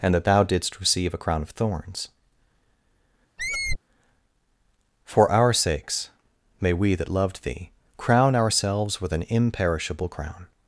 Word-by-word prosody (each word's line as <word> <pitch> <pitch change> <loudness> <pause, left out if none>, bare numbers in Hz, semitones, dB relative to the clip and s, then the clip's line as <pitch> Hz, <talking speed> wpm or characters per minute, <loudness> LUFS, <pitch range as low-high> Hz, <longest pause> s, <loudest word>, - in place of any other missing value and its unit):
And 95 -2 +3
that 85 - 0
thou 100 0 +6
didst 90 0 -2
receive 90 -1 +2
a 85 - -7
crown 80 -3 -2
of 75 - -14
thorns" 105 -10 -5 2.9
for - - +4
our 120 +4 +5
sakes, - - 0 0.5
may 90 - +2
we 100 +2 +1
that - - -5
loved 95 0 -2
thee 90 -1 -9 0.3
crown 125 +2 +4
ourselves 105 -3 +1
with 90 - -5
an 80 +2 -2
imperishable 115 -8 -1
crown! 90 0 -12
95 Hz, 130 wpm, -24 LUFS, 90-105 Hz, 2.9 s, thou